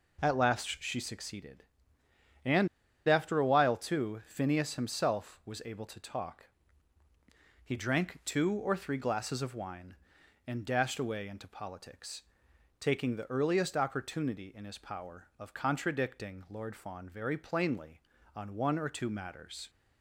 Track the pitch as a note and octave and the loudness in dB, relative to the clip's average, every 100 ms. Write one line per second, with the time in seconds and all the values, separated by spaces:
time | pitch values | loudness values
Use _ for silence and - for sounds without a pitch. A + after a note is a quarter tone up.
0 | _ - D3+ C3 B2 A#2+ - - - B2 | _ 0 2 6 4 4 -2 -6 -4 -4
1 | - A2 - G#2 D2 C2 _ _ _ _ | -4 -10 -10 -10 -12 -18 _ _ _ _
2 | _ _ _ _ - D#3+ G3 _ _ _ | _ _ _ _ 2 4 4 _ _ _
3 | D#3 D#3 D#3 D#3 C3 C#3+ C#3 A2+ - E3+ | 4 4 6 2 6 8 8 4 0 0
4 | A2 A2 - - C#3 D3+ D3 - A#2+ - | 0 -4 -10 0 2 4 2 -2 -4 2
5 | D3+ G#2 - - - G#2+ A#2 G#2 A2 - | 2 2 -2 -16 -12 -10 -8 -8 -10 -12
6 | - B2+ F2 - - _ _ _ _ _ | -6 -6 -6 -10 -20 _ _ _ _ _
7 | _ _ _ _ _ _ - A#2+ G#2 C#3 | _ _ _ _ _ _ -6 -4 2 2
8 | F3+ - - D3 E3+ G#3 G3 F#3 - C#3 | 0 -6 -2 2 2 2 0 -2 0 0
9 | B2 G#2+ - B2+ C3 B2 F#2 F2+ F2+ F#2 | 0 0 -2 -4 -4 -4 -8 -8 -12 -20
10 | _ _ - _ - A#2+ G#2 B2+ B2+ - | _ _ -20 _ -8 -6 0 2 2 0
11 | A#2+ G#2+ G2+ G2+ - - G2+ F#2 - - | -2 -2 -6 -10 -14 -10 -10 -10 -16 -16
12 | - - _ _ _ _ _ _ - C3+ | -14 -14 _ _ _ _ _ _ 2 2
13 | C3 A2+ A2+ B2+ D3+ F#3 F3+ D3+ C3+ C#3 | 2 -2 -2 2 4 4 2 0 0 0
14 | - D#3+ C#3+ G2 F#2+ G#2 G2+ G2 - G2 | -4 -2 -2 -2 -10 -12 -12 -12 -8 -8
15 | F2+ F2 - _ G#2 - C3 C#3+ F3 C3+ | -8 -14 -18 _ -14 0 2 2 0 2
16 | B2+ - G2+ F#2 F2+ G#2+ A2+ G#2 G2 F2+ | 0 -2 -8 -8 -10 -8 -8 -8 -10 -10
17 | F#2 G#2 A2+ D#3 - E3 F3 G#2+ D#2 E2 | -10 -6 -4 -4 -2 2 2 0 -4 -18
18 | _ _ - G#2+ G2+ G2+ C3+ D#3 D3+ - | _ _ -14 -10 -8 0 0 2 -2 -4
19 | A#2+ G#2 F#2 D#2 D#2 - - _ _ _ | -2 -2 -6 -12 -14 -14 -14 _ _ _